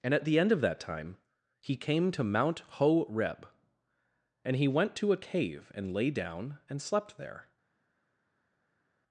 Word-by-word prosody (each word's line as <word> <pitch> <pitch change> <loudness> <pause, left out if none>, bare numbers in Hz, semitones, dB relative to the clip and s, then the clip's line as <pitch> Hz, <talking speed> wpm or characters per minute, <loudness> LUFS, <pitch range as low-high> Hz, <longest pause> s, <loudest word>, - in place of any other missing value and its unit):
And 125 - +1
at 150 -1 +3
the 155 0 +5
end 190 +7 +4
of 225 - +4
that - - +1
time 80 +2 -9 0.5
he 140 - -2
came 160 +7 +1
to - - -2
Mount 110 +11 +1
Ho 155 +3 +3
reb. 110 0 -3 1.0
And 130 0 0
he 140 +2 +3
went 160 +10 +2
to 205 -1 +2
a 190 - +3
cave 170 - -4
and 95 -3 -6
lay 105 +8 +1
down 110 - -6
and 140 +1 -7
slept 210 +6 -2
there. - - -14
145 Hz, 165 wpm, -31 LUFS, 105-165 Hz, 1.0 s, the